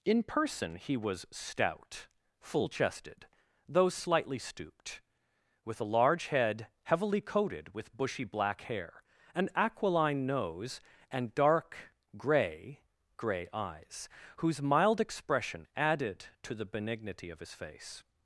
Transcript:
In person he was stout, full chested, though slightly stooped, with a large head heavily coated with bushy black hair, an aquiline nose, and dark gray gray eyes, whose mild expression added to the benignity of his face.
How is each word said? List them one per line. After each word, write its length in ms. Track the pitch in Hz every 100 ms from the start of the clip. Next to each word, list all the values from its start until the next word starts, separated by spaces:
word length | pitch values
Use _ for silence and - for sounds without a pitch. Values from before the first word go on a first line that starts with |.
In 200 | - 233
person 540 | 220 294 311 - 90 85
he 200 | - 131
was 300 | 104 92 -
stout, 760 | - - - 98 80 - - - _ _ _
full 300 | - 156 151
chested, 580 | - 110 - - - - _ _ _ -
though 200 | 151 185
slightly 500 | - 175 160 - 135
stooped, 640 | - - 78 _ - - _ _ _ _ _ _
with 160 | 110 110
a 120 | 107
large 360 | 113 127 165 -
head 400 | 139 113 107 110 _
heavily 380 | - 165 208 208
coated 540 | - 208 208 78 78
with 200 | 104 -
bushy 280 | 110 135 -
black 380 | 104 104 101 101
hair, 420 | - 110 82 - _ _ -
an 140 | 175 190
aquiline 680 | - 220 - 202 170 151 143
nose, 560 | 131 139 92 82 120 - - - _
and 240 | 131 120
dark 580 | - 143 160 - - - _ _ 104
gray 640 | 120 151 95 78 95 143 _ _ _
gray 320 | - 113 92 87
eyes, 560 | 107 98 78 - - - - - -
whose 260 | 165 147
mild 360 | 139 143 202 220
expression 680 | 220 - - 135 - 82 78
added 500 | - 151 156 120 87 - _
to 140 | -
the 100 | 110
benignity 640 | 101 110 107 113 107 90 87
of 100 | 82
his 140 | 85
face. 500 | - 80 - - - _ _